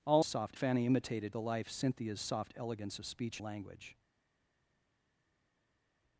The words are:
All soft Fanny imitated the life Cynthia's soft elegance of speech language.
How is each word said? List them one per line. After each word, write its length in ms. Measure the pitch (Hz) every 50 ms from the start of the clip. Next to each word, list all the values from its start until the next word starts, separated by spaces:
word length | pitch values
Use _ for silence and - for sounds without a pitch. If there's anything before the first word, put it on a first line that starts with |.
| _
All 200 | 147 151 156 160
soft 320 | - - 120 107 -
Fanny 340 | - - 143 131 127 123 120
imitated 460 | 123 131 120 - - 120 110 101 104
the 100 | 107 117
life 280 | 110 117 113 113 107 -
Cynthia's 520 | - - - 131 123 - 117 107 104 95
soft 320 | - - 131 110 104 - -
elegance 440 | - 123 117 117 104 104 101 - -
of 60 | 104
speech 360 | - - - 123 113 - -
language. 540 | 104 107 104 104 95 95 87 90 - - - _ _ _ _ _ _ _ _ _ _ _ _ _ _ _ _ _ _ _ _ _ _ _ _ _ _ _ _ _ _ _ _ _ _ _ _ _ _ _ _ _ _ _ _